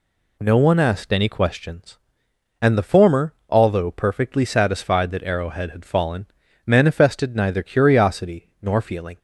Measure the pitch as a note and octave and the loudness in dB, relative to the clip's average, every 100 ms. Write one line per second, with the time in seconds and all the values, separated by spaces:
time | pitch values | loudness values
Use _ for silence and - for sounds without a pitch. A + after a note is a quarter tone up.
0 | _ _ _ _ G#2 A2+ D3 E3+ C#3+ G2+ | _ _ _ _ 0 4 4 2 0 -2
1 | - F#2+ G#2+ - F2+ - - E2+ - - | -4 -2 -2 -2 -4 -4 -16 -16 -20 -20
2 | _ _ _ _ _ _ A2+ G#2+ - F#3 | _ _ _ _ _ _ 0 0 2 4
3 | G#3 C3+ D#3 _ _ A2+ A2+ G2+ F2 - | 6 4 -4 _ _ 2 2 2 -4 -4
4 | G#2 - B2+ C#3 B2 A#2 G2+ F#2+ - F#2 | -4 -4 -4 -4 -2 0 0 -2 -2 -2
5 | F#2 F#2 F#2 F2+ F2 F2 F2+ - - F#2+ | -2 -6 -6 -6 -6 -8 -10 -12 -4 -4
6 | E2 F2 G#2 _ _ _ - A#2+ D3+ - | -2 -8 -14 _ _ _ 0 4 2 4
7 | C#3+ - C3 A2+ G2 F#2 - C3 C#3 C3 | 2 2 -6 -2 -2 -4 -4 2 4 4
8 | G2+ - F2 E2+ _ _ G2+ G#2+ - E2+ | 2 0 -12 -12 _ _ -4 -4 -4 -10
9 | E2+ F2+ | -10 -16